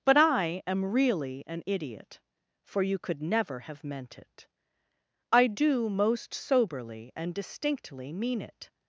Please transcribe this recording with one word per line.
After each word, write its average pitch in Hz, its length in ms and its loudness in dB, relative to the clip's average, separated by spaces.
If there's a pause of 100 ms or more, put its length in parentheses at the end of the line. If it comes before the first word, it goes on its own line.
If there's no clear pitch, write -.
But 269 140 8
I 208 480 4
am 190 200 0
really 190 600 0
an 165 200 -8
idiot, 165 540 -6 (440)
for - 180 -2
you 190 160 0
could 147 240 -4
never 175 380 -2
have 143 240 -12
meant 139 340 -8
it!" - 300 -20 (800)
"I 247 160 6
do 240 440 2
most 208 420 0
soberly 127 800 -2
and 165 200 -4
distinctly 185 760 -6
mean 226 300 -4
it. - 300 -14 (180)